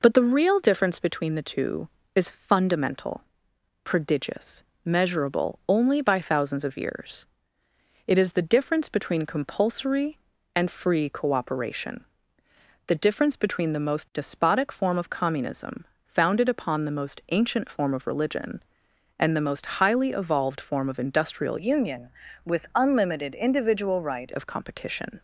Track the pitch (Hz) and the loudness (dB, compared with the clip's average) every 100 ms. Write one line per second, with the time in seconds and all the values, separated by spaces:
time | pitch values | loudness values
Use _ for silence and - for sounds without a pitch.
0 | 233 254 240 269 349 392 220 190 185 - | 8 6 4 4 4 4 4 2 0 0
1 | 165 - 160 156 - - 131 80 160 _ | -4 -2 -4 -4 -4 -4 -2 -4 -8 _
2 | _ 190 180 - _ 190 185 165 131 - | _ -2 -2 -8 _ 4 4 0 -2 -4
3 | - - _ _ _ _ _ _ - 175 | -8 -10 _ _ _ _ _ _ -2 -2
4 | 151 143 - - - - _ _ 170 175 | 2 0 0 -10 -12 -14 _ _ -2 2
5 | 185 175 143 101 78 - - 208 254 285 | 2 0 -2 -2 -2 -4 0 2 4 2
6 | 262 190 - 151 143 143 143 - - - | 2 2 2 0 0 -2 -4 -4 -8 -8
7 | - - - _ _ _ _ _ _ _ | -14 -18 -18 _ _ _ _ _ _ _
8 | - 185 185 180 165 240 - 320 - 202 | 2 4 4 0 4 2 4 -2 0 -4
9 | - 165 156 151 143 - 214 - 269 277 | -2 -2 -2 -4 -4 0 0 0 -2 0
10 | 285 311 _ _ _ 175 180 - 180 165 | -2 -6 _ _ _ -2 -2 0 0 2
11 | 147 - 143 131 - 131 117 - - - | 0 -2 0 0 -2 -4 -4 -6 -10 -12
12 | _ _ _ _ _ _ _ _ - 165 | _ _ _ _ _ _ _ _ -2 2
13 | 208 - 294 - 208 - 165 151 147 151 | 2 4 0 2 -2 0 -2 0 0 -2
14 | - - - - 165 214 277 - 190 180 | -4 -8 -8 0 2 4 0 -2 0 0
15 | 175 - 170 156 113 - - - - _ | -2 -2 -2 0 -4 -6 -10 -12 -16 _
16 | _ - 170 214 247 240 - 156 151 147 | _ 0 2 2 0 0 -2 -2 -2 -4
17 | 143 - - 190 233 233 - - 143 131 | -6 -10 -2 0 0 -2 -6 -2 -2 0
18 | - 139 151 - - - _ _ _ _ | -2 -2 -2 -4 -6 -12 _ _ _ _
19 | _ - 156 156 147 143 - - 190 247 | _ 0 0 2 0 -4 -6 2 2 4
20 | 269 226 170 147 135 139 - 139 135 131 | 0 -2 0 0 0 -4 -6 -2 -2 -2
21 | 131 156 156 - 139 117 202 294 190 127 | 0 0 0 -4 -4 -2 0 0 0 -4
22 | 123 - - - 170 170 - - 269 262 | -12 -20 -20 -14 -2 -2 0 2 4 4
23 | 185 156 143 135 247 269 220 202 202 185 | 2 0 -6 -2 0 2 2 0 0 -2
24 | 151 127 127 - - - - - - - | -2 -6 -6 -8 -6 -8 -8 -10 -8 -8
25 | - - | -10 -10